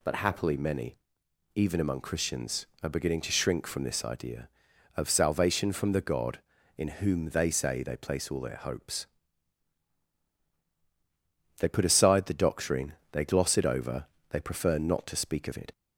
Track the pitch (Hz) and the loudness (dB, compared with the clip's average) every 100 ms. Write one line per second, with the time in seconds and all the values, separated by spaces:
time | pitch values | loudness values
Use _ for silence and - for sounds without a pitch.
0 | - - 101 - 85 69 76 71 60 - | -4 0 -2 0 -2 0 -2 -2 -6 -12
1 | _ _ _ _ _ - 104 85 76 67 | _ _ _ _ _ 0 2 2 0 -2
2 | - 82 - 65 58 - - _ 82 82 | -4 -4 -4 -4 -6 -8 -8 _ -4 -2
3 | 85 82 - - - 82 - 69 65 - | 0 -2 0 0 2 0 -2 -4 -4 -4
4 | 55 60 62 58 60 _ _ _ _ - | -6 -8 -8 -10 -14 _ _ _ _ -4
5 | 76 - 78 78 90 - 101 95 104 98 | 0 4 4 4 4 4 -2 0 2 2
6 | - 69 58 - _ _ _ - 76 - | 0 -2 -2 -6 _ _ _ -6 -6 0
7 | 101 87 80 82 85 - 71 64 65 64 | 0 2 0 2 2 2 -2 -2 -4 -8
8 | - 69 - 69 60 53 69 62 - - | -6 -6 -4 -6 -6 -8 -8 -8 -8 -10
9 | - _ _ _ _ _ _ _ _ _ | -10 _ _ _ _ _ _ _ _ _
10 | _ _ _ _ _ _ _ _ _ _ | _ _ _ _ _ _ _ _ _ _
11 | _ _ _ _ _ - 82 - 87 - | _ _ _ _ _ -2 0 2 4 6
12 | 98 98 92 76 90 - - 65 71 - | 8 6 2 2 2 2 -4 -2 -4 -12
13 | _ 73 76 92 90 - 69 64 60 64 | _ -4 2 4 4 2 2 0 -2 -6
14 | - _ _ 76 - 73 90 78 80 87 | -8 _ _ -6 -6 -2 0 2 2 0
15 | - - - 76 - - - _ _ | -2 -6 -4 -4 -4 -10 -14 _ _